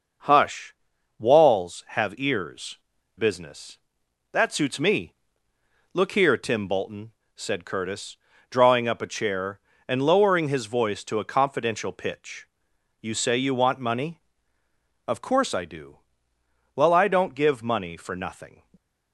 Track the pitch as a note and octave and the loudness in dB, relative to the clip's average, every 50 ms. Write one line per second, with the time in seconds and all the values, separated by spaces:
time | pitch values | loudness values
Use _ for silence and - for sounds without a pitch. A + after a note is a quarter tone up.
0 | _ _ _ _ - - C#3+ C#3+ G#2+ - - - - - _ _ _ _ _ _ | _ _ _ _ 2 4 6 6 6 2 -4 -14 -16 -18 _ _ _ _ _ _
1 | _ _ _ _ G#2+ A#2 C#3 D#3+ D#3+ C#3 A2+ G2 F2+ E2+ - - - - - A#2+ | _ _ _ _ 2 6 8 8 8 8 6 4 0 -6 -12 -18 -18 -8 -4 -4
2 | A2 F#2+ F#2 - C3+ C#3+ C3 G2+ E2+ C#2+ B1 - - - - _ _ _ _ _ | -4 -4 -4 -6 -4 -2 -2 -2 -4 -8 -12 -14 -16 -16 -16 _ _ _ _ _
3 | _ _ _ - A2+ A2 F2+ F2 E2 C#2+ C#2+ - - - - _ _ _ _ _ | _ _ _ -2 -2 -2 -2 -2 -14 -18 -18 -18 -20 -20 -20 _ _ _ _ _
4 | _ _ _ _ _ _ - F3 A3 A3 - - D3+ C3 - - D3 F#3+ G#3 B2+ | _ _ _ _ _ _ 0 0 0 0 0 -4 -4 -2 -2 -2 -2 0 0 -2
5 | F2 D#2 _ _ _ _ _ _ _ _ _ _ _ _ _ _ _ _ _ E3 | -4 -10 _ _ _ _ _ _ _ _ _ _ _ _ _ _ _ _ _ -2
6 | F#3+ F#3 - G#3+ F#3 D#3 A#2+ - - - A#2+ G#2+ G2+ F2+ G2 F#2+ G2 G2 G#2+ G#2 | -2 0 2 2 4 4 2 2 0 -4 -2 -2 -2 -2 -2 -4 -4 -6 -10 -14
7 | A2 A2+ _ _ _ _ _ - - - G#2 F#2 - - - G2 F#2 F2+ G2+ G2 | -14 -16 _ _ _ _ _ -14 -6 -6 -6 -6 -6 -8 -6 -6 -4 -6 -8 -10
8 | - - - _ _ _ _ _ _ _ - B2+ B2 B2 B2+ A#2+ A#2 A#2 A2+ - | -12 -18 -20 _ _ _ _ _ _ _ 2 6 6 6 6 4 2 -2 -2 -4
9 | A2+ F#2+ - - A2+ G#2 G2 F#2+ F#2+ G2 G#2 _ _ _ _ _ _ - C3 B2+ | -6 -8 -6 -4 -4 -2 -2 -2 -4 -6 -8 _ _ _ _ _ _ -4 -2 0
10 | C3+ D3+ E3+ G3 G#3 G3+ F#3 F3 D#3+ C#3 C#3+ C3+ A2 G#2 A#2+ B2 A2+ G#2 G2+ - | 2 4 4 4 4 4 4 2 0 -2 -2 -4 -4 -2 0 0 0 0 -2 -6
11 | - - A#2 G#2+ G2 - - C3+ C3+ C#3 - C3+ A#2 A#2 G#2+ - - G2 F2+ - | -8 -6 -4 -4 -4 0 2 2 2 2 0 -4 -4 -4 -4 -4 -8 -8 -10 -6
12 | - G2+ D2 _ _ - - - - _ _ _ _ _ _ _ _ _ _ _ | -8 -8 -8 _ _ -18 -18 -18 -18 _ _ _ _ _ _ _ _ _ _ _
13 | - A2 A2 - - B2+ A#2+ B2 C3 C3+ C3 A#2+ B2+ B2+ C3+ A#2 B2+ A#2 A#2 A#2+ | -10 -8 -6 -2 0 0 0 0 0 -2 0 2 2 0 0 -2 -4 -4 -2 -2
14 | C#3 E3+ E3 _ _ _ _ _ _ _ _ _ _ _ _ _ _ _ _ _ | -4 -8 -10 _ _ _ _ _ _ _ _ _ _ _ _ _ _ _ _ _
15 | _ - A#2 - - - B3+ C4+ B3+ - - F#2+ F2+ D#2+ E2+ D#2+ C#2+ C#2 - _ | _ -6 -6 -6 -4 0 0 0 0 0 -4 -6 -6 -8 -14 -18 -18 -18 -20 _
16 | _ _ _ _ _ _ _ _ _ _ _ _ _ _ _ C3 C#3+ E3 E3+ F3 | _ _ _ _ _ _ _ _ _ _ _ _ _ _ _ 2 2 4 6 4
17 | G3 G3+ F3+ F#3 F#3 F#3 C3 C3 D3 D3+ C#3 A#2 A2+ A#2 A#2 G#2+ F#2 E2+ E2 E2 | 4 4 2 0 0 0 -2 0 2 2 2 0 -2 -2 -2 -2 -2 -6 -10 -12
18 | - - F#2 F2+ F#2+ E2+ - - - C2+ - - _ _ _ _ _ _ _ _ | -10 -10 -8 -8 -8 -10 -10 -14 -20 -20 -20 -20 _ _ _ _ _ _ _ _
19 | _ _ | _ _